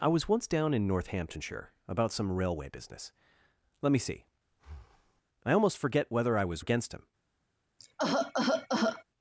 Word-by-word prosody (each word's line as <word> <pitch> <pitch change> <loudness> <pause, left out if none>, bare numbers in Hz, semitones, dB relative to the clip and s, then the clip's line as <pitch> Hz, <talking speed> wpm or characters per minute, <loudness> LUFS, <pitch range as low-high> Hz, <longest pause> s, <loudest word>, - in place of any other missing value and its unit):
I - - +4
was 160 0 +3
once 220 +4 +2
down 155 -3 +1
in 105 -6 +1
Northamptonshire, 90 -4 -4 0.2
about 115 -1 0
some 105 -4 -2
railway 90 -6 -2
business; - - -13 0.7
let 140 - +3
me 135 - +5
see; 105 - -6 1.2
I 135 - +2
almost 205 -2 +5
forget 145 -1 +1
whether 120 -1 +2
I 100 - +2
was 85 -3 -5
against 120 +5 -1
him. - - -15
115 Hz, 135 wpm, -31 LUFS, 95-150 Hz, 1.2 s, me